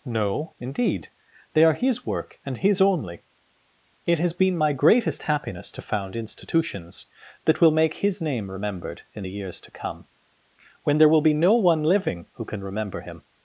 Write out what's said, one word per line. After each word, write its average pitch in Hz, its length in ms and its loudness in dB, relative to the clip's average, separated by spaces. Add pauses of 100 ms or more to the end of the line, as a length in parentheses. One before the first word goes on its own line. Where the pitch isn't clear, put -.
No, 113 540 -2
indeed. 127 500 -4 (440)
They 156 100 4
are 160 120 4
his - 320 -2
work, 165 380 -4
and 120 140 -6
his 196 220 2
only. 143 420 0 (840)
It 165 140 2
has 170 120 0
been 185 240 0
my 156 140 2
greatest 156 520 2
happiness 107 500 -4
to - 80 -8
found 98 340 -4
institutions 110 920 -4 (360)
that - 160 2
will 160 140 6
make 156 220 2
his 196 260 -2
name 123 280 -2
remembered 95 520 -6 (120)
in 101 120 -6
the 92 80 -6
years 95 320 -6
to - 100 -16
come, 85 340 -8 (800)
when 147 140 2
there 151 100 8
will 151 140 6
be 151 100 4
no 170 220 4
one 175 280 2
living 151 520 0
who 113 100 -8
can 98 180 -6
remember 98 380 -6
him." 87 240 -12 (200)